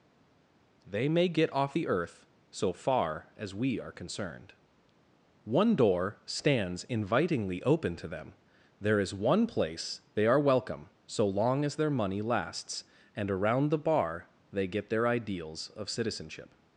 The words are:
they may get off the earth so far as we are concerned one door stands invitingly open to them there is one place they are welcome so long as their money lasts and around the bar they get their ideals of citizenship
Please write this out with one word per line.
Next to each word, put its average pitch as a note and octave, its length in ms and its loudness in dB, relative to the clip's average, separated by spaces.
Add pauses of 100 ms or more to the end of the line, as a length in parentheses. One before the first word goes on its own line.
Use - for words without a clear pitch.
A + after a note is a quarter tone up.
(840)
they G#2 220 -2
may E3+ 200 4
get D#3 240 2
off C#3 240 0
the E3 160 -2
earth F2+ 380 -2 (260)
so F#2+ 200 0
far E2+ 640 -2
as G2+ 180 -10
we A2 260 -2
are D2 100 -10
concerned E2+ 640 -10 (880)
one F#3+ 320 2
door G2 500 2
stands G2 600 0
invitingly A2 800 0
open B2+ 320 2
to E2+ 120 -10
them D#2+ 260 -10 (460)
there G#2 200 4
is F#2+ 140 -2
one C#3+ 340 2
place - 540 -4 (120)
they G#2+ 120 4
are B2+ 140 6
welcome B2 500 0 (140)
so - 220 0
long A#2 380 2
as D3 100 -2
their D#3 160 0
money G#2 320 0
lasts G#2+ 640 -4 (320)
and G2+ 140 -2
around A2+ 400 2
the D#3 80 2
bar A2 500 0 (240)
they G2 160 0
get G2 200 -4
their A2+ 200 2
ideals G2 600 -4
of - 200 -10
citizenship F2 640 -6 (220)